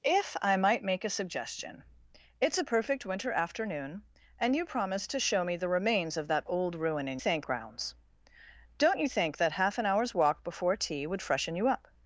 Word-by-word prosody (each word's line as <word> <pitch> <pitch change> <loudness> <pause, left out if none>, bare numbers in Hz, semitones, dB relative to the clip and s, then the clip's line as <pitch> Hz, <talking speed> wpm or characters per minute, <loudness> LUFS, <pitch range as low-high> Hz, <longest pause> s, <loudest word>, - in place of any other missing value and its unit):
If 375 +8 +3
I 195 -1 +4
might 200 +5 +4
make 190 +1 -1
a 215 - -1
suggestion, 190 -3 -5 0.6
it's - - +3
a 365 - +2
perfect 230 +2 0
winter 195 +6 -3
afternoon, 170 -3 -3 0.4
and 240 +3 +3
you 340 +4 0
promised 195 - -3
to 275 - -1
show 200 -7 +3
me 175 0 -2
the 180 +1 -2
remains 180 -3 +2
of 155 -2 -3
that 155 -1 +1
old 180 0 -1
ruin 160 -4 -2
in 130 -1 -5
think 150 +3 0
grounds. 115 - -5 0.9
Don't 325 +6 +5
you 290 - +2
think 160 - 0
that 165 -2 +4
half 190 +6 +1
an 225 - +1
hour's 215 +4 +2
walk 150 -3 +3
before 180 +2 0
tea 150 -7 -2
would 190 +3 -4
freshen 165 +1 0
you 220 +7 +1
up?" 385 - 0
190 Hz, 200 wpm, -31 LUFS, 165-225 Hz, 0.9 s, Don't